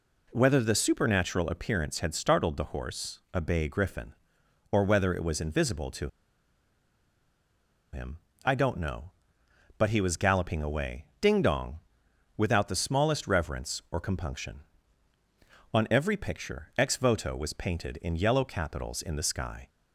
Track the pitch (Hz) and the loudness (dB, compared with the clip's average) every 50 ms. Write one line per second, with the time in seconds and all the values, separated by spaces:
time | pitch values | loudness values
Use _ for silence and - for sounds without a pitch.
0 | _ _ _ _ _ _ - 117 123 135 143 139 113 110 104 - - - 320 - | _ _ _ _ _ _ 2 4 6 6 6 6 4 4 2 2 2 0 0 2
1 | 147 117 101 95 87 - - 92 85 76 85 - - - 113 87 76 69 - - | 2 2 2 2 0 0 0 -2 0 0 -2 -4 -2 -2 0 0 0 -2 -4 -4
2 | - 82 - - - - 156 175 110 85 73 78 82 - - 76 62 71 - - | -4 -2 -4 -2 2 2 2 4 2 0 0 -2 -6 -4 -4 -6 -6 -6 -8 -8
3 | - - - - _ _ - 92 82 - 87 82 78 71 - 104 98 90 - - | -10 -10 -12 -16 _ _ -6 -4 0 0 0 2 0 0 0 0 -2 -2 -2 -10
4 | 57 - - _ _ _ _ _ _ _ _ _ _ _ - 101 101 95 104 101 | -12 -12 -18 _ _ _ _ _ _ _ _ _ _ _ 2 2 4 6 4 4
5 | 92 92 87 90 82 82 78 - 82 78 - 160 170 127 82 71 71 65 - - | 4 2 0 0 0 -2 -2 -2 -4 -2 0 0 0 0 -2 -4 -6 -8 -6 -6
6 | - 67 _ _ _ _ _ _ _ _ _ _ _ _ _ _ _ _ _ _ | -8 -8 _ _ _ _ _ _ _ _ _ _ _ _ _ _ _ _ _ _
7 | _ _ _ _ _ _ _ _ _ _ _ _ _ _ _ _ _ _ - 69 | _ _ _ _ _ _ _ _ _ _ _ _ _ _ _ _ _ _ -12 -10
8 | 62 64 71 - _ _ _ _ - - 139 123 139 127 - 87 82 71 62 57 | -10 -10 -12 -14 _ _ _ _ -2 0 2 2 0 0 0 -2 -4 -4 -6 -8
9 | 67 - _ _ _ _ _ _ _ _ _ _ _ _ - _ 110 107 110 107 | -12 -16 _ _ _ _ _ _ _ _ _ _ _ _ 0 _ 0 2 2 2
10 | 95 92 85 - - 95 95 92 87 - 87 78 76 73 76 76 69 64 60 64 | 2 2 0 2 4 4 4 4 2 -2 -4 -4 -4 -2 -2 -4 -4 -4 -8 -10
11 | - _ _ _ - 208 214 202 151 101 73 65 64 62 76 82 _ _ _ _ | -14 _ _ _ 2 4 4 4 4 2 2 0 -4 -8 -12 -14 _ _ _ _
12 | _ _ _ _ _ _ _ - 107 101 117 101 101 - 92 - - - 135 139 | _ _ _ _ _ _ _ 0 2 4 4 2 2 2 -2 -4 -2 0 2 2
13 | 147 156 151 147 - - 98 90 80 - 69 64 64 - - - _ _ - 85 | 2 2 0 -2 0 2 2 2 2 0 -6 -6 -6 -8 -10 -10 _ _ -6 -6
14 | - - 95 - 85 73 64 - - - 53 71 - _ _ _ _ _ _ _ | -2 -4 -4 -4 -4 -6 -8 -8 -10 -12 -12 -16 -20 _ _ _ _ _ _ _
15 | _ _ _ _ _ _ _ _ _ _ - - - _ - 113 110 - 110 135 | _ _ _ _ _ _ _ _ _ _ -20 -20 -14 _ 2 2 4 6 4 4
16 | 156 208 214 - - - 85 - - - - - - - _ - 135 - - - | 4 2 -2 -2 -2 -6 -6 -6 -8 -10 -10 -12 -12 -6 _ 0 0 0 0 2
17 | 127 123 113 - - 71 64 65 76 73 - - - 98 87 82 - - 67 71 | 4 4 4 2 0 -6 -4 -4 -6 -6 -6 -6 -4 -4 -4 -4 -4 -8 -10 -6
18 | - 87 82 82 95 110 123 135 131 - - - 80 71 - 73 60 58 58 - | -4 -4 -2 2 2 2 2 2 0 -2 -4 -6 -6 -6 -6 -8 -8 -6 -8 -8
19 | - - 78 73 76 - - - 65 60 55 58 64 _ _ _ _ _ | -6 -4 -4 -2 -2 -2 -2 -4 -6 -8 -8 -14 -16 _ _ _ _ _